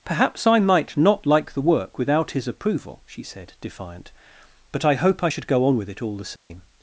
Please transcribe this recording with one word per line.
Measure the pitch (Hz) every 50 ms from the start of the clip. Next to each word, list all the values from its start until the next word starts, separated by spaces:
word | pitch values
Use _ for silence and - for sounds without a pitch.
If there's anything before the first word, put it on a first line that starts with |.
| _
Perhaps | - 175 156 240 - - - -
I | 226 226 226
might | 196 196 185 165 - - -
not | 143 156 196 208 202 -
like | 143 151 156 151 - -
the | 139
work | 135 165 170 117 95 - -
without | - 127 135 147 156 156 -
his | - 139 117
approval," | 123 113 _ - 214 202 135 - 80 - - _
she | - - - 120
said | - - 98 90 - - _
defiant;" | - 110 - - 98 87 87 90 92 - - - - - - - - _ _ _ _ _
but | - 135 -
I | 151 139
hope | 127 165 190 185 - 180
I |
should | 160 - - 120
go | - 135 123 127
on | 139 135
with | 117 101 101
it | 95 -
all | 123 110 104
the | 101 101
same. | - - _ _ _ 85 85 - _ _ _